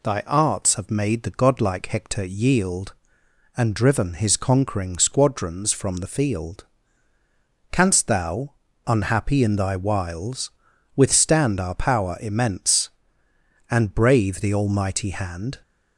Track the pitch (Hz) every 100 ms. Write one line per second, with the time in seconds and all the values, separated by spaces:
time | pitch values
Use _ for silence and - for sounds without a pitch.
0 | - 104 - 143 156 95 - - 95 104
1 | 104 113 113 - 127 127 104 92 - 110
2 | - 117 92 98 123 131 92 90 95 -
3 | _ _ _ _ _ - 117 98 123 143
4 | 90 85 104 - - 131 135 104 92 87
5 | - - 143 131 87 87 104 - 101 90
6 | 95 - 143 92 82 95 _ _ _ _
7 | _ _ _ _ _ _ _ - 185 -
8 | - 101 82 92 143 _ _ _ - 113
9 | - 110 - 139 113 101 95 95 95 104
10 | 87 82 104 131 - _ _ _ _ -
11 | 131 - - 156 135 95 90 90 - 120
12 | 90 87 110 107 120 90 - - - _
13 | _ _ _ _ _ _ _ 117 107 110
14 | 117 135 98 92 104 101 104 101 95 -
15 | 101 85 92 87 113 - _ _ _